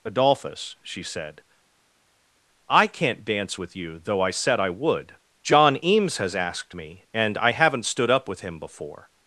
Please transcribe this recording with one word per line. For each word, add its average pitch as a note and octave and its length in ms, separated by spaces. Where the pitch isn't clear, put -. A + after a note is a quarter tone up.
"Adolphus," B2+ 760
she - 220
said, D2+ 380
"I F#3 180
can't C3 360
dance G2+ 360
with F2+ 180
you, E2 240
though G2 220
I F#2+ 80
said A#2 300
I F#2+ 100
would. G2 460
John D3 420
Eames G3 340
has F#2 160
asked F2+ 420
me, E2+ 400
and A2 240
I A#2 140
haven't B2+ 340
stood A#2+ 260
up C3 180
with F#2+ 120
him F2 180
before. - 500